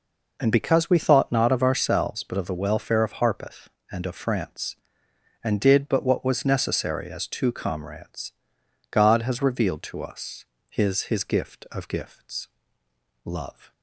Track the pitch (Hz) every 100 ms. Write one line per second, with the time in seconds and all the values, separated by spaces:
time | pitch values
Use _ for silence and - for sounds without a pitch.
0 | _ _ _ _ 120 110 - 165 - 175
1 | - 139 - 117 117 127 131 131 - 95
2 | 82 - - 95 87 90 98 107 - 110
3 | 110 - 117 - - - - _ _ 90
4 | 90 - - 101 80 - - - _ _
5 | _ _ _ _ 113 104 135 139 143 131
6 | 127 127 127 127 165 170 - - 85 78
7 | 80 82 - - 127 - 104 78 76 78
8 | - - - _ _ _ _ _ _ 110
9 | 107 117 117 127 135 127 101 78 - 78
10 | 73 - - - - _ _ - 101 95
11 | - 107 - 98 - - - 98 - 85
12 | - - _ - - _ _ _ _ _
13 | _ _ 87 85 69 _ - _